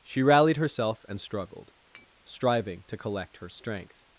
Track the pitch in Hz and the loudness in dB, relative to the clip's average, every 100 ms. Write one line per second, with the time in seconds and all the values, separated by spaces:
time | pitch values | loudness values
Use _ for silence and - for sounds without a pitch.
0 | - 135 131 147 156 156 156 - 110 113 | -4 2 6 6 6 2 -2 0 -2 -4
1 | - 101 - 104 90 - - _ _ - | -10 -12 -8 -8 -8 -14 -20 _ _ -10
2 | - _ - - 127 120 98 90 - 104 | -10 _ -20 -2 2 2 -2 -12 -12 -10
3 | 110 101 90 - 87 - - 101 - - | -6 -6 -8 -14 -16 -12 -8 -8 -10 -20
4 | _ | _